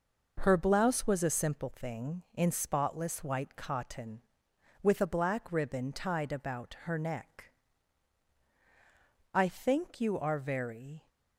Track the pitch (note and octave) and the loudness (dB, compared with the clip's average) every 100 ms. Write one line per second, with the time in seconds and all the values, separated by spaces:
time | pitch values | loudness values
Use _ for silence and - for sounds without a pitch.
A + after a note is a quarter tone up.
0 | _ _ _ - G3 F#3 G3 G3+ A#3 B3+ | _ _ _ 0 4 6 6 6 4 2
1 | - F#3+ E3+ - D#3 D3 C3 - B2+ A2+ | 0 2 2 2 -2 -2 -8 -8 -8 -6
2 | B2+ F3 - - F3 - - D3 C#3+ D#3+ | -6 -8 -10 0 2 2 0 2 2 0
3 | E3 - D3 C3 C#3 - - C3+ A#2 - | -6 -6 -2 -2 -4 -10 -4 -4 -4 -10
4 | A2+ A2 _ _ _ _ _ _ G3 G3 | -12 -14 _ _ _ _ _ _ 2 2
5 | F#3 E3+ F3 A3 - E3 C#3+ B2+ B2+ - | 0 0 0 -2 -2 -2 -2 -4 -6 -4
6 | G3 E3 D3 C#3+ C3+ B2 A#2+ - - E3 | -4 -2 -2 -6 -6 -8 -10 -12 -6 -4
7 | D#3+ C#3+ - - - _ _ _ _ _ | -2 -6 -10 -20 -20 _ _ _ _ _
8 | _ _ _ _ _ _ _ _ _ _ | _ _ _ _ _ _ _ _ _ _
9 | _ _ _ F#3+ F#3+ - - C#4+ F4+ - | _ _ _ 2 2 2 2 2 0 -2
10 | A3+ F3+ D3+ D3+ C3+ C3 A#2+ A2+ C3+ D#3+ | 0 0 0 -2 -2 -2 -4 -8 -14 -16
11 | _ _ _ | _ _ _